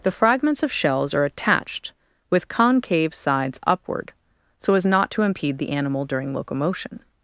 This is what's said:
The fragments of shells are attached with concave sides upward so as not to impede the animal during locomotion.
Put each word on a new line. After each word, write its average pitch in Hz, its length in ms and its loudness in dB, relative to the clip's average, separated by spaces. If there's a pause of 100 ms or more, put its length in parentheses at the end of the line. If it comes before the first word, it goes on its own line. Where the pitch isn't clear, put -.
The 190 80 2
fragments 226 520 2
of 185 80 -2
shells 139 420 0
are 143 120 2
attached - 680 -2 (380)
with 180 160 0
concave 233 640 2
sides 135 540 -2
upward - 460 -2 (440)
so - 160 2
as 190 120 2
not 190 240 2
to - 120 -2
impede 151 360 -2
the - 120 -4
animal 143 340 -2
during 135 300 -4
locomotion. 135 680 -4 (240)